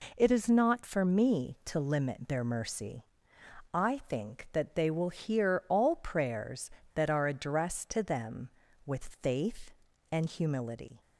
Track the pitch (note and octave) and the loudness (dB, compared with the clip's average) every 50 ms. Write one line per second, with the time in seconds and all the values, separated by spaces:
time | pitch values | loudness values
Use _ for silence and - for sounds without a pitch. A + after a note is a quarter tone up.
0 | - - - - A#3 A#3 B3 A#3 - A#3 A#3 A#3 A#3 A#3 A#3+ A#3+ - - - G3 | -16 -16 2 4 6 6 6 4 6 6 6 6 6 4 2 0 -2 -4 0 2
1 | F#3+ F3+ F3+ G3+ A#3 C4+ A#3 C#3+ B2+ - - - _ - - E3 C#3+ C#3 D3+ D3 | 2 4 4 4 4 4 4 0 -2 -4 -10 -12 _ -4 -2 -2 0 2 0 0
2 | C#3 B2+ - - A2+ - C#3 B2+ A#2+ A#2+ A#2+ A#2 A2+ - - - G#2+ G#2 - B2 | 0 -2 -2 -6 -6 -4 -2 -2 0 0 -2 -2 -4 -4 -6 -8 -8 -8 -10 -12
3 | - _ _ _ _ _ _ - - - - - - - - E3+ F#3+ A3+ C4+ C#4 | -16 _ _ _ _ _ _ -20 -20 -20 -20 -20 -14 -4 -2 0 0 0 0 -2
4 | - - - A#2 G#2 G#2+ B2 - - - - D#3+ D3 - - F3 D#3+ D#3+ D#3 E3 | -4 -4 -4 -4 -4 -8 -12 -14 -16 -4 -2 -2 -2 0 0 0 0 2 2 0
5 | F3 F3+ - - - - A3 A3 G#3 F#3+ F#3 F3+ - - F3+ G3+ A#3+ D4+ E4+ - | -2 -2 -4 -8 -6 0 2 2 4 4 2 0 0 2 2 4 4 4 2 0
6 | - - - E3+ C#3+ B2 A2+ G#2+ G#2+ A#2+ B2+ - - - - - - - _ D#3 | -6 -2 0 0 0 0 -2 -4 -6 -6 -8 -10 -12 -14 -14 -20 -20 -6 _ 0
7 | D#3 D3 D3+ D3 C#3+ C#3+ C#3+ C3+ - C#3+ C#3+ D#3 E3 F3+ - - - _ - A3+ | 2 2 2 2 2 0 -2 -4 -4 0 0 0 0 0 -4 -8 -8 _ -2 -2
8 | G3+ - D#3+ B2 A2+ A2+ - - B2 - _ _ _ _ - _ - C#3 C#3 B2+ | 0 0 -2 -2 -2 -6 -8 -10 -12 -12 _ _ _ _ -20 _ -6 -6 -6 -4
9 | - - - _ - C#3 B2 C3 D#3+ A3+ - - - - - - - _ _ _ | -6 -10 -14 _ -2 0 0 2 0 -2 -4 -6 -14 -14 -16 -20 -20 _ _ _
10 | _ _ D#3+ D#3+ D#3+ D#3+ - - - D#3 C#3+ C3 A#2+ A#2 A#2 - - - A#2 - | _ _ -2 -2 -2 -2 -2 -2 0 0 0 -2 -4 -6 -8 -10 -12 -16 -16 -20
11 | _ _ _ | _ _ _